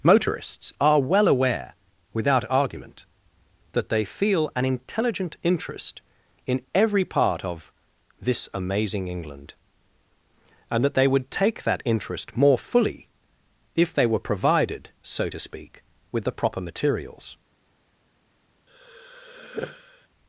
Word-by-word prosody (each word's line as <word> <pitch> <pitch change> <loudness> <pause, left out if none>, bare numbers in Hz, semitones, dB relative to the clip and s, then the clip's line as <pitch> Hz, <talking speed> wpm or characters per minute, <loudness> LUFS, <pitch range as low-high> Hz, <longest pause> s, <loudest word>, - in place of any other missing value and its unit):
Motorists - - +3
are 150 +1 +6
well 195 +10 +4
aware, 130 -2 +2 0.4
without 125 +2 +2
argument, 135 +1 -2 0.7
that - - -1
they 110 -1 +2
feel 165 - 0
an 125 +1 +1
intelligent 180 - -2
interest 175 -1 -2 0.5
in 130 +1 +1
every 200 -1 +4
part - - +1
of 85 -3 -7 0.5
"this 125 -1 0
amazing 95 0 -2
England," 75 -6 -9 1.2
and 115 +2 +1
that 140 - +1
they 130 0 +6
would 135 -1 +1
take 205 +3 +1
that - - 0
interest 115 -4 -2
more 140 +1 +6
fully 240 - 0 0.7
if 170 0 +3
they 120 - +4
were 110 -2 -1
provided, 105 -3 +1
so - - 0
to - - -8
speak, - - -7 0.3
with - - -1
the - - -3
proper 95 - -1
materials. 135 - -2
130 Hz, 115 wpm, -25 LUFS, 110-165 Hz, 1.2 s, are